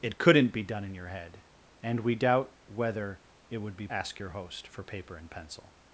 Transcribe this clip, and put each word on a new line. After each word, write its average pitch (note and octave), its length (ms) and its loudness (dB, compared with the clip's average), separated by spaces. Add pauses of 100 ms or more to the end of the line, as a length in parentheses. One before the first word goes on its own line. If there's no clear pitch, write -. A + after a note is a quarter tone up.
It A2+ 160 -4
couldn't C#3+ 340 8
be A2+ 120 -2
done G#2 200 -4
in G2 120 -8
your F2+ 140 -10
head, F2 320 -10 (420)
and A#2 160 0
we A#2 160 2
doubt B2+ 360 4 (140)
whether G#2 540 -4 (320)
it A2+ 80 -4
would G#2 180 -8
be G#2 140 -8
ask - 280 -6
your G2 100 -8
host F2 400 -12
for - 160 -12
paper F2+ 320 -12
and E2 120 -16
pencil. - 460 -16 (180)